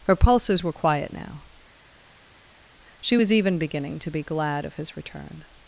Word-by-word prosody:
Her 190 - +6
pulses 210 -4 +4
were 165 -2 -3
quiet 155 -2 -1
now. - - -14 1.6
She 240 - +3
was 225 -2 +4
even 195 -5 +3
beginning 150 -3 -5
to 165 - -8
be 155 -2 -5
glad 150 -2 -3
of - - -12
his 150 +1 -4
return. 75 +1 -15
160 Hz, 160 wpm, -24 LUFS, 150-195 Hz, 1.6 s, Her